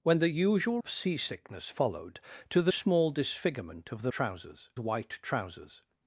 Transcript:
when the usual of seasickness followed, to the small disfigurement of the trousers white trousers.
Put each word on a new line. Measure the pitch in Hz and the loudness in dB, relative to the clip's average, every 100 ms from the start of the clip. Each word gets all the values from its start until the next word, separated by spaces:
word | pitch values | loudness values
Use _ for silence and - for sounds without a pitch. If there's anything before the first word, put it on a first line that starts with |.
when | 165 165 | 4 4
the | 170 | 4
usual | 156 196 208 233 240 | 4 4 4 2 -2
of | - | -4
seasickness | - 190 160 - 95 - 95 - | -4 -2 -2 -4 -8 -10 -12 -12
followed, | - 127 82 87 - - - - | 0 0 0 -10 -16 -20 -20 2
to | 175 | 4
the | 170 | 4
small | - 202 170 160 | 2 4 4 4
disfigurement | 143 135 - 180 139 87 82 - | 2 -2 -2 -4 -4 -10 -12 -10
of | 110 | -4
the | 123 | -4
trousers | - 120 92 82 - - - | 0 -2 -2 -14 -18 -14 -6
white | 113 110 - - | -4 -4 -6 -12
trousers. | - 131 92 82 - - _ _ | -4 -2 -2 -12 -16 -20 _ _